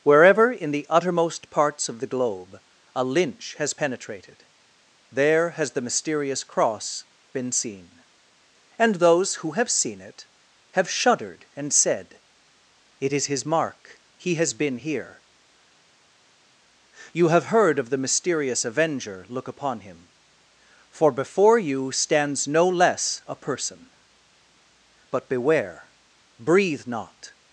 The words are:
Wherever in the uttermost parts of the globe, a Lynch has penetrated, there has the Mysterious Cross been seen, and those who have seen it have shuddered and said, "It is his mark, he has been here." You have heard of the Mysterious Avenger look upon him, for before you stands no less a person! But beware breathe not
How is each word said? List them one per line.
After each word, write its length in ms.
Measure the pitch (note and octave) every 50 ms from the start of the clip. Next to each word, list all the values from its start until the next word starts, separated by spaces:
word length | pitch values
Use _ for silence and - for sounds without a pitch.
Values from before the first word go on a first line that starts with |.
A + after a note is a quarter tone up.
| _
Wherever 480 | C#3+ D3 D3 E3 F#3+ G3 G#3+ A3+ B3
in 200 | B3 - F3 D3
the 160 | C#3+ D3 C3+ -
uttermost 600 | D#3+ E3+ F3 F3+ F3 E3+ E3+ E3 D#3+ - - _
parts 360 | - E3 D3 D3 D3 - -
of 120 | - A#2+ A2+
the 80 | C3
globe, 520 | G#2+ C3 B2+ B2+ A#2 G2+ F#2 F2+ F#2 G2 - _ _ _ _ _ _ _
a 80 | C3 C3
Lynch 520 | C3 C3 E3 F#3 C3 - _ - - - -
has 160 | D3+ C#3+ -
penetrated, 720 | - D#3 C#3 B2 - - - A2 F#2+ - - - _ _ _ _ _ _ _ _ _ _ _ _ _ _ _
there 400 | A2+ B2+ C#3 D3+ D#3+ D#3+ E3+ E3+
has 220 | D3+ D#3+ D#3 C3 -
the 80 | C#3+
Mysterious 640 | B2 A#2+ - - - D#3+ D#3 D3 C#3+ C3+ C3+ - -
Cross 600 | - - F#3+ E3 A#2+ G#2+ G2 - - - - - _ _ _ _ _ _
been 180 | C3 B2+ B2+
seen, 520 | A#2+ - - A#2+ G2+ F#2+ F2 E2+ _ _ _ _ _ _ _ _ _ _ _ _ _ _ _ _ _ -
and 180 | A3+ A#3 G#3
those 400 | E3 F3 E3+ E3+ F3 G3 F#3+ -
who 160 | - - D#3+
have 180 | D3+ G#3+ - -
seen 300 | - - - B2 G#2 F#2+
it 280 | F#2 G#2+ - - - _ _ _ _ _ _ _ _ _
have 180 | - F#3 F#3 -
shuddered 560 | - - - B3+ A3+ C#3 A2 G2 D#2+ - - _ _
and 180 | C#3+ C#3+ D3 -
said, 460 | - - F3+ C3 G2+ F#2 _ - _ _ _ _ _ _ _ _ _ _ _ _ _ _ _ _ _
"It 120 | C3+ C#3
is 140 | C#3+ C#3+ C3
his 180 | - C#3+ C3 A#2
mark, 560 | D3 E3 D#3+ C3+ G2 - _ _ - - _ _ _ _
he 200 | _ - F3+ F3
has 180 | D3+ E3+ C#3+ A2+
been 240 | - D3+ C#3+ B2+
here." 460 | A#2 A#2+ D#3 D3 A#2 F2+ - - - _ _ _ _ _ _ _ _ _ _ _ _ _ _ _ _ _ _ _ _ _ _ _ _ _ _ _ _ _ _ _ _ _ _ _ - - - _
You 140 | E3 F3 D#3+
have 180 | E3 E3+ C#3
heard 320 | - F#3 A#3 G#3 E3+ C#3+ C#3
of 100 | B2 A#2
the 100 | C3+ C3+
Mysterious 640 | C3 B2+ - - - F3+ E3+ D#3 C#3+ C3 A#2 - -
Avenger 600 | B2 G#2+ D3 D#3+ D#3+ D3 B2+ - G#2+ F#2+ F#2 F2+ F#2
look 200 | B2 C3 - -
upon 320 | A#2+ - C#3+ C#3 B2 A2
him, 300 | G2 G2 F2 E2+ F2 E2+ _ _ _ _ _ _ _ _ _ _ _ _ _ _ _ _
for 200 | _ - D#3+ D3+
before 480 | B2 B2+ B2+ - - F#3 G3 G#3+ A3+ A#3
you 340 | G3 C#3+ C3+ C3+ C3 C3+
stands 540 | B2 - - - D#3+ D3+ D3 D3 C#3+ B2 -
no 220 | C#3 D3 D#3+ F3 F#3
less 540 | F#3 F3 F3+ D3+ - - - - - - _
a 80 | - C#3
person! 560 | - - D#3 C3 A#2 - - F#2 E2+ E2+ D#2 _ _ _ _ _ _ _ _ _ _ _ _ _ _ _ _ _ _ _ _ _ _ _ _
But 200 | - B2+ - _
beware 640 | C3+ B2 A#2+ D3 D#3+ C#3+ G#2+ F2+ E2 - - _ _ _ _ _ _ _ _ _ _ -
breathe 480 | A#2 C3 E3+ G3 G3+ F3+ D3 A#2+ -
not 460 | B2 A#2+ A2 F#2+ - _ _ - - _ _ _ _